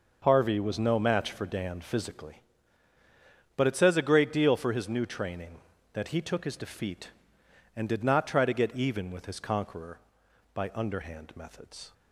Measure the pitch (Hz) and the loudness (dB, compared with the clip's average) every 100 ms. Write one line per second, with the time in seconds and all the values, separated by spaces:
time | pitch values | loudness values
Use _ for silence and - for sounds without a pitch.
0 | _ _ 139 135 113 104 104 101 113 117 | _ _ 4 6 4 2 0 0 2 2
1 | 113 107 - - 92 98 92 87 - 120 | 4 2 0 -8 -6 -4 -4 -8 -4 -4
2 | 101 - 76 76 _ _ _ _ _ _ | -4 -12 -16 -18 _ _ _ _ _ _
3 | _ _ - _ _ - 135 131 180 165 | _ _ -20 _ _ 0 2 6 4 6
4 | 139 151 147 151 151 120 127 117 98 120 | 6 6 6 4 4 4 2 -2 -2 -2
5 | 117 - 98 87 85 82 _ _ _ 110 | -2 -4 -6 -6 -12 -18 _ _ _ -8
6 | 104 160 160 175 151 - - - 107 87 | -4 -4 -2 -4 -6 -8 -12 -6 -6 -6
7 | - _ _ _ _ _ _ - 110 110 | -14 _ _ _ _ _ _ -8 -2 0
8 | 123 143 156 147 127 120 113 127 131 107 | 2 2 2 2 2 2 0 0 -2 -2
9 | 90 90 - - - 104 95 85 82 85 | -6 -10 -10 -12 -2 -2 -2 -10 -14 -16
10 | _ _ _ _ _ - 98 110 113 95 | _ _ _ _ _ -6 -6 -4 -4 -4
11 | 82 80 78 - 80 - - - - _ | -8 -14 -16 -16 -18 -18 -20 -18 -20 _
12 | _ | _